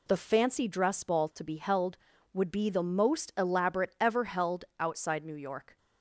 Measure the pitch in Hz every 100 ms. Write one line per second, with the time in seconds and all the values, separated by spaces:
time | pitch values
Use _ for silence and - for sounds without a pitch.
0 | - 190 - 220 247 - 233 175 185 196
1 | - 165 156 - 156 156 - 196 180 175
2 | _ _ _ 190 190 202 214 185 175 185
3 | 226 320 - - 180 180 180 185 185 _
4 | 226 233 214 175 175 180 - - 165 -
5 | - 156 160 151 139 135 - - _ _